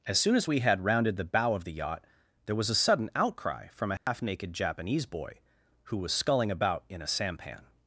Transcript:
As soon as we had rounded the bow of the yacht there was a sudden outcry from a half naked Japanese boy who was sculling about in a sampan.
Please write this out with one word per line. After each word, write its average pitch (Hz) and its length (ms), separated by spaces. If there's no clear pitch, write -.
As 101 120
soon 226 160
as 233 140
we 147 120
had 104 240
rounded 110 340
the 95 80
bow 113 280
of 92 100
the 85 100
yacht 78 320
there 107 100
was 107 140
a 117 60
sudden 143 400
outcry 135 520
from - 240
a 95 40
half - 280
naked 95 320
Japanese 90 520
boy - 340
who 110 120
was 90 160
sculling 127 360
about 90 380
in 90 140
a 76 60
sampan. - 600